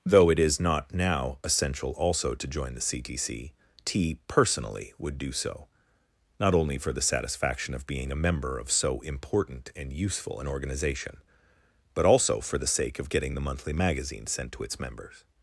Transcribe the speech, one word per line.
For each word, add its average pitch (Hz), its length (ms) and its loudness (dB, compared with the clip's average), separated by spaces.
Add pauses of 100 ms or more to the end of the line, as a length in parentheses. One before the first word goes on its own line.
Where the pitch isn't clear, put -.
Though 92 280 10
it 78 80 4
is 78 200 4
not 80 360 0
now 76 480 0
essential 67 480 -2
also 82 420 0
to 60 140 -6
join 67 260 -4
the 60 80 -8
C 62 220 -4
T 62 120 -10
C, 58 380 -6 (320)
T 82 420 0
personally 53 720 0
would 73 220 -6
do 67 120 -4
so, - 360 -6 (720)
not 95 160 4
only 76 240 2
for 71 120 -2
the 65 120 -2
satisfaction 64 720 -2
of 64 100 -8
being 67 260 -4
a 71 120 -2
member 67 340 0
of 58 140 -8
so 65 300 0
important 67 760 -4
and 67 180 -8
useful 95 460 -4
an 67 80 -6
organization, 69 680 -4 (760)
but 82 140 4
also 107 340 6
for - 160 -4
the 65 80 -2
sake 62 320 0
of 69 140 -6
getting 69 260 0
the 69 60 -4
monthly 69 320 -4
magazine 65 520 -2
sent - 280 -6
to - 100 -8
its - 160 -8
members. 55 460 -12 (180)